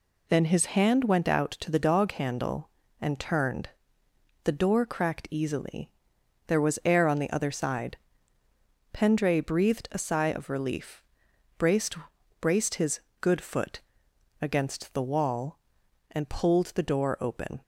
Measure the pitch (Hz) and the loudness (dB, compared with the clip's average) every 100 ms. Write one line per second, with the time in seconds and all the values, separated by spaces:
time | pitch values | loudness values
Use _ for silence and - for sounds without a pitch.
0 | _ _ _ 170 160 175 - 196 208 262 | _ _ _ 2 4 2 2 2 4 4
1 | 240 185 165 151 143 - - 156 156 175 | 4 2 2 0 0 -6 -2 0 4 2
2 | 202 - 131 123 117 135 - _ _ _ | 0 -2 -4 -2 -4 -4 -8 _ _ _
3 | 151 139 - 160 131 - - _ _ _ | -6 -4 -2 0 0 -4 -10 _ _ _
4 | _ _ _ _ - 147 185 220 233 - | _ _ _ _ -4 0 2 2 0 -2
5 | 170 156 - 151 156 143 - - - _ | -2 -2 -8 -4 -2 -4 -6 -12 -14 _
6 | _ _ _ _ - 165 151 147 - 175 | _ _ _ _ -2 2 2 0 2 4
7 | 165 147 143 147 147 - 143 127 120 - | 4 2 -2 -2 -4 -4 -4 -4 -8 -12
8 | _ _ _ _ _ _ _ _ _ - | _ _ _ _ _ _ _ _ _ 0
9 | 214 220 190 165 156 160 202 226 - - | 4 4 4 2 2 2 2 0 -6 -10
10 | - 160 156 - 143 135 135 82 - - | -4 0 0 -2 -6 -4 -4 -6 -10 -20
11 | _ _ _ _ _ _ 165 214 - 160 | _ _ _ _ _ _ 2 2 0 -10
12 | - _ _ _ 165 190 - - 156 - | -16 _ _ _ 0 2 0 -2 -2 -2
13 | _ _ 180 175 - 131 - - _ _ | _ _ 0 0 -2 -4 -4 -8 _ _
14 | _ _ _ _ 151 143 135 - - 139 | _ _ _ _ -2 -2 -2 -6 -6 -4
15 | 127 151 143 120 139 - _ _ _ _ | -2 0 0 -2 -6 -12 _ _ _ _
16 | _ 156 147 - 175 175 175 - 160 139 | _ -6 -6 0 2 4 2 -4 -2 0
17 | 139 - 123 - - - | 0 -2 -4 -6 -10 -10